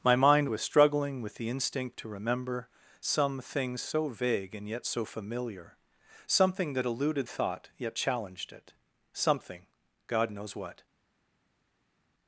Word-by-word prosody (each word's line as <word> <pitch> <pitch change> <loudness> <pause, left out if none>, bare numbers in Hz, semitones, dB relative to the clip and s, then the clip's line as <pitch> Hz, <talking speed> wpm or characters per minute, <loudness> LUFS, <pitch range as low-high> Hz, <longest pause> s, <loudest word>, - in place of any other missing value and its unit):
My 125 0 +8
mind 145 +2 +7
was 110 - -2
struggling 145 -2 +5
with 105 -2 -7
the 115 -1 -4
instinct 130 0 -2
to 110 - -9
remember. 125 +4 -3 0.3
Some 140 -3 +1
thing 125 -1 -3
so 155 +4 -1
vague 115 -6 -1
and 105 0 -9
yet 115 +3 -5
so 115 -2 -1
familiar, 110 -4 -7 0.5
something 185 -5 +4
that 130 -1 0
eluded 135 +2 0
thought - - -3
yet 115 -2 -4
challenged 110 -9 -2
it, - - -19 0.5
something, - - 0 0.4
God 115 -1 +1
knows 105 0 -8
what - - -9
125 Hz, 135 wpm, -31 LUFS, 110-140 Hz, 0.5 s, My